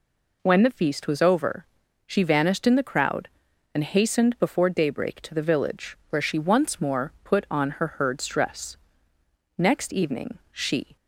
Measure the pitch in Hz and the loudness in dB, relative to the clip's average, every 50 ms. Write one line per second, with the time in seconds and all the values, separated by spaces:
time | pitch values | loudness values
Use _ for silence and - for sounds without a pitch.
0 | _ _ _ _ _ _ _ _ _ 185 180 190 220 262 - - 180 147 139 - | _ _ _ _ _ _ _ _ _ 4 6 6 4 4 2 0 -2 -2 -2 -4
1 | - - 147 139 165 180 185 160 156 - - - - _ _ _ _ _ _ _ | -4 -6 0 4 4 4 4 2 0 -4 -6 -6 -14 _ _ _ _ _ _ _
2 | _ _ - 202 185 156 156 147 156 175 190 - - 240 247 277 269 - - 151 | _ _ 0 0 2 4 4 4 4 2 0 0 2 2 2 2 0 -2 -2 0
3 | 135 - - - - - _ _ _ _ _ _ _ _ _ 147 151 - - 196 | 0 0 -2 -6 -10 -12 _ _ _ _ _ _ _ _ _ -6 -4 0 0 0
4 | 220 220 - - 233 240 240 _ - - - - 180 185 175 - 160 147 - - | 2 2 2 2 2 2 2 _ -4 -2 0 0 0 0 2 0 -2 -2 -2 -4
5 | - - - - - - 156 156 151 165 160 143 110 - - - - - - _ | -6 -6 -8 -10 -18 -6 -6 -4 0 2 2 2 0 -2 -6 -10 -14 -18 -18 _
6 | _ _ - 151 147 - - 156 151 175 208 262 311 - - - 160 139 135 127 | _ _ -6 -4 -4 -2 -4 -2 2 2 2 2 2 0 -4 -4 -4 -2 -2 -2
7 | 131 160 _ _ _ - 196 202 196 _ - 147 139 139 147 - 165 151 - - | -4 -6 _ _ _ 0 0 0 0 _ -2 -2 -2 -2 -2 -4 -6 -6 -4 -2
8 | 143 131 131 - - - - 156 127 - - - - - - _ _ _ _ _ | -2 -2 -2 -4 -8 -4 -2 -2 -2 -2 -4 -14 -14 -14 -16 _ _ _ _ _
9 | _ _ _ _ _ _ _ _ _ _ _ - 170 196 285 - - - - 190 | _ _ _ _ _ _ _ _ _ _ _ 0 2 2 2 0 -4 -6 -2 -2
10 | 180 147 - - - - - - _ _ _ - - - 156 127 - _ - _ | -2 -2 -4 -6 -6 -10 -14 -16 _ _ _ -8 -4 -4 -4 -4 -4 _ -20 _
11 | _ | _